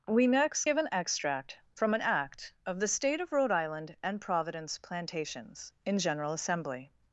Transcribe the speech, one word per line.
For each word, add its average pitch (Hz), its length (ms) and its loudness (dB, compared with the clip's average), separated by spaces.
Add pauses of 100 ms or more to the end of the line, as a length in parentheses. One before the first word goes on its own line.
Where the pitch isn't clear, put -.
We 233 180 6
next 269 400 4
give 294 160 2
an 311 160 0
extract 147 640 -2 (180)
from 214 200 2
an 226 80 0
act 151 500 -2 (140)
of 185 140 -4
the" 208 80 2 (100)
State 294 220 0
of 359 120 -4
Rhode 269 200 4
Island 160 500 -2
and 202 180 -4
Providence 165 600 -2
Plantations, 160 920 -8 (140)
in 196 140 2
General 151 320 0
Assembly. 147 580 -2 (240)